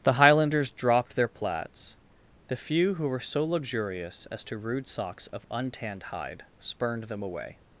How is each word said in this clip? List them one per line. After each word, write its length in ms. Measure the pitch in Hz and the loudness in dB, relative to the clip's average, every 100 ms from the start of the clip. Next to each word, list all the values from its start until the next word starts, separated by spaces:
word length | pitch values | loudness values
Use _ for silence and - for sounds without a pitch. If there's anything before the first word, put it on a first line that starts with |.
The 100 | - | 4
Highlanders 580 | 127 143 151 151 151 135 | 8 8 10 4 2 0
dropped 440 | - 123 120 123 | 0 4 4 2
their 120 | - 120 | 0 -2
plaids. 680 | - 101 82 - - - - _ _ - - - | 0 -4 -4 -6 -12 -14 -16 _ _ -20 -20 -8
The 80 | |
few 400 | 123 - 156 185 | -8 0 2 2
who 120 | 175 147 | 2 -2
were 120 | 127 | -2
so 260 | - 147 | -2 -2
luxurious 800 | 156 170 131 117 104 92 87 - - | 0 -2 -2 -2 -2 -4 -6 -8 -8
as 120 | 113 | -10
to 120 | - 110 | -8 -6
rude 300 | 110 131 131 | -4 -4 -4
socks 400 | - 95 - - | -4 -6 -8 -10
of 180 | 107 - | -10 -6
untanned 580 | 117 131 - 110 95 - | -4 -4 -6 -8 -8 -8
hide 340 | 85 69 87 - _ | -8 -8 -12 -18 _
spurned 440 | - - 120 117 | -14 -4 -4 -4
them 180 | 110 104 | -6 -8
away. 360 | 98 82 55 - _ _ | -6 -8 -10 -14 _ _